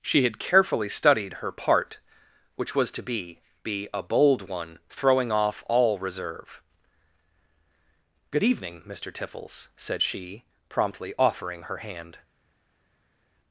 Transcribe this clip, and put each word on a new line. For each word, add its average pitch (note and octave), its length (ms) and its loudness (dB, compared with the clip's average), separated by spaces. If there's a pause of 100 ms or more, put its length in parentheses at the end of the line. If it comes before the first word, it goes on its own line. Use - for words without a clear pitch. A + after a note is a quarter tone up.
She C#3+ 220 2
had A#2 160 -2
carefully C3+ 500 2
studied G#2+ 460 2
her G2+ 160 -4
part, - 480 2 (560)
which - 200 -4
was C3 160 2
to - 120 -10
be G2 380 -8 (220)
be G#2 300 -4
a G2+ 80 -4
bold A#2 460 4
one, E2+ 400 -8
throwing C3 460 2
off G#2+ 340 0
all A#2 320 4
reserve. F2+ 640 -8 (1700)
"Good D3 140 0
evening, G2+ 420 0
Mister G2 260 -10
Tiffles," - 640 -10
said - 280 -4
she, F#2+ 420 -6 (240)
promptly G2 500 -2
offering F2+ 440 2
her F#2 160 -6
hand. E2+ 400 -12 (1300)